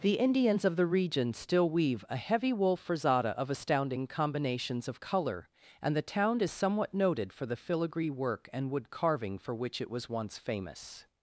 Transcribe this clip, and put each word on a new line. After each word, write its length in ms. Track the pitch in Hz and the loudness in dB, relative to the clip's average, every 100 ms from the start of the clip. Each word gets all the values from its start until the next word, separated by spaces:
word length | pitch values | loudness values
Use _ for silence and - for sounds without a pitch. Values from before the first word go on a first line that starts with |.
The 160 | 202 - | 2 4
Indians 480 | 262 262 247 208 | 4 4 4 4
of 120 | 196 170 | 2 2
the 100 | 175 | 2
region 440 | 185 180 147 120 | 4 2 2 0
still 380 | 113 - 180 175 | -2 2 4 4
weave 340 | 165 156 117 - | 4 2 0 -4
a 60 | |
heavy 360 | 120 - 220 262 | -8 0 0 0
wool 240 | 226 190 | 2 2
frazada 600 | 180 - 165 143 127 113 | 2 -2 0 4 4 2
of 160 | 104 135 | -2 -4
astounding 560 | 139 - 143 139 127 131 | -4 0 0 0 -4 -4
combinations 800 | - 151 147 139 123 - 123 127 | -2 0 0 -2 -2 -2 -4 -4
of 160 | 120 | -10
color, 480 | - 190 143 90 - _ - - | -2 0 0 -4 -10 _ -20 -6
and 140 | - | 0
the 60 | 151 | 0
town 380 | - 208 208 233 | -2 0 0 2
is 140 | 185 | -2
somewhat 400 | - 196 208 - | 0 0 0 -2
noted 400 | 190 190 123 95 | 2 2 2 -4
for 120 | - | -6
the 120 | 123 117 | -6 -6
filigree 520 | - 165 165 165 160 | -2 -2 0 -2 -4
work 400 | 131 131 107 - | -2 -2 -2 -6
and 180 | 123 135 | -4 -2
wood 200 | 135 110 | -2 -6
carving 460 | - 165 147 101 98 | 0 0 2 -2 -6
for 160 | - | -6
which 280 | 117 123 - | -4 -4 -4
it 100 | 123 | -4
was 180 | 120 117 | -6 -4
once 300 | 113 107 - | -4 -4 -6
famous. 680 | - 107 87 - - - - _ | -4 -4 -4 -10 -16 -18 -20 _